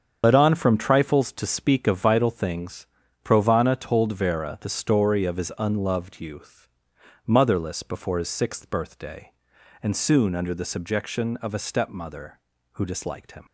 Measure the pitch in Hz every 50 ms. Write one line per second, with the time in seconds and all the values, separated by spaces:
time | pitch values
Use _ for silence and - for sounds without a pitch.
0 | _ _ _ _ - 117 120 135 147 156 165 - - 127 113 107 - - 135 139
1 | 143 - 147 143 127 - - - 107 - - - _ 143 139 127 - 110 95 92
2 | - 110 110 113 120 117 - _ 104 90 85 87 87 90 - - - _ _ _
3 | _ _ _ _ _ - 117 107 98 110 113 117 120 127 131 - - - 120 113
4 | 113 107 107 95 98 90 82 80 78 76 76 - - - - - - - 110 104
5 | 104 104 104 101 95 90 87 92 87 - - - 107 104 104 104 98 95 92 90
6 | 87 90 - - 85 78 73 71 - - _ _ _ _ _ _ _ _ _ _
7 | _ - _ _ _ - 113 127 139 120 98 87 80 80 82 - - _ 92 -
8 | - 98 90 87 85 - - - 123 - - - - _ - 87 78 - - _
9 | - 73 78 - - - _ _ _ _ _ _ _ - _ - - 107 101 -
10 | - - 156 139 113 98 87 87 87 87 87 85 87 - - 98 87 - 107 104
11 | - - - - 117 117 117 - - 107 101 104 - - - 127 113 - - 92
12 | 82 80 73 71 71 73 - _ _ _ _ _ _ _ _ - 101 90 92 -
13 | - 82 71 - - - - - - _